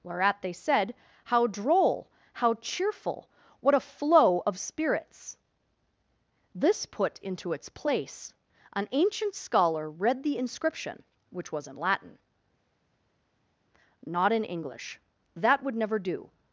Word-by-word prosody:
Whereat 190 Hz, +3 st, +1 dB
they 185 Hz, -1 st, -5 dB
said 230 Hz, -, +1 dB, 0.3 s
how 240 Hz, 0 st, +4 dB
droll, 240 Hz, -, +2 dB, 0.2 s
how 235 Hz, -1 st, +2 dB
cheerful, 360 Hz, -, -4 dB, 0.3 s
what 280 Hz, +1 st, +5 dB
a -, -, +5 dB
flow 285 Hz, -, +5 dB
of 205 Hz, -3 st, 0 dB
spirits! 310 Hz, +10 st, -4 dB, 1.2 s
This 420 Hz, -, +2 dB
put -, -, -3 dB
into 185 Hz, -3 st, -5 dB
its -, -, -9 dB
place, 295 Hz, -, -4 dB, 0.4 s
an 200 Hz, -1 st, -2 dB
ancient 405 Hz, -, +1 dB
scholar 160 Hz, -, +2 dB
read 230 Hz, -, 0 dB
the 295 Hz, -4 st, 0 dB
inscription, 255 Hz, +6 st, -4 dB, 0.3 s
which 175 Hz, -1 st, -10 dB
was 150 Hz, -1 st, -6 dB
in 135 Hz, -, -15 dB
Latin; -, -, -1 dB, 1.9 s
not 175 Hz, +5 st, +2 dB
in 225 Hz, -1 st, +2 dB
English; 160 Hz, -, -9 dB, 0.4 s
that 265 Hz, +10 st, +4 dB
would 275 Hz, -3 st, -4 dB
never 220 Hz, -1 st, 0 dB
do. 185 Hz, -3 st, -6 dB
220 Hz, 125 wpm, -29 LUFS, 180-280 Hz, 1.9 s, what